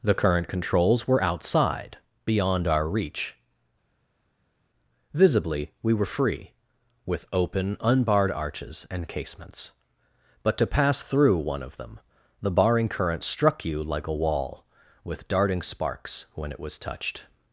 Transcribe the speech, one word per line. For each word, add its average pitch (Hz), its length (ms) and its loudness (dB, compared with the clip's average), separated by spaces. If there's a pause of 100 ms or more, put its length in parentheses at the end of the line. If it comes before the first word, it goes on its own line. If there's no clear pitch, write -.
The 104 120 2
current 87 320 2
controls 95 600 2
were 131 140 2
outside, 92 760 -2 (280)
beyond 95 420 2
our 78 220 2
reach. - 480 -6 (1800)
Visibly, 98 580 4 (120)
we 113 100 2
were 104 120 2
free, - 480 -2 (520)
with 87 280 -4
open, 95 480 0
unbarred 107 500 4
arches - 580 -6
and 90 200 -6
casements. - 640 -10 (680)
But - 160 0
to - 100 2
pass 143 340 2
through 135 380 4
one 71 240 -4
of 65 120 -14
them, 57 240 -14 (420)
the 101 100 0
barring 113 360 4
current 85 380 -2
struck - 420 0
you 76 160 -2
like 76 240 -4
a 78 80 -2
wall, 76 520 -2 (380)
with 82 240 -8
darting 95 360 2
sparks - 640 -6 (100)
when 73 160 -6
it - 80 -12
was 76 180 -8
touched. - 460 -8 (280)